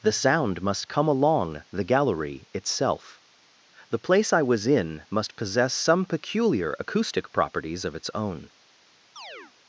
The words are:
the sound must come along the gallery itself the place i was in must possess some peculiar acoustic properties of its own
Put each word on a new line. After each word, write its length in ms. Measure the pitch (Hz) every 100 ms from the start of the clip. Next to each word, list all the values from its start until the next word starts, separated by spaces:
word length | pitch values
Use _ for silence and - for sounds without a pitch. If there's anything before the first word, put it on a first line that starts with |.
the 80 | 110
sound 520 | - 131 160 120 87
must 240 | 98 98 -
come 200 | - 156
along 540 | 135 143 156 85 73 -
the 120 | 90
gallery 640 | 90 127 143 82 73 67 -
itself 680 | - - - 127 80 - - _ _ _ _ _ - -
the 100 | 117
place 340 | - 190 214
i 80 | 180
was 240 | 131 117
in 380 | 104 143 82 78 -
must 240 | 104 107
possess 400 | - 104 110 127
some 300 | - - 175
peculiar 680 | 180 160 - 208 233 117 80 -
acoustic 520 | - 208 226 - -
properties 540 | - 73 - 78 87
of 80 | 92
its 160 | 76 -
own 360 | - 107 80 73 _ _ _ _ _ _ - 740 587 - _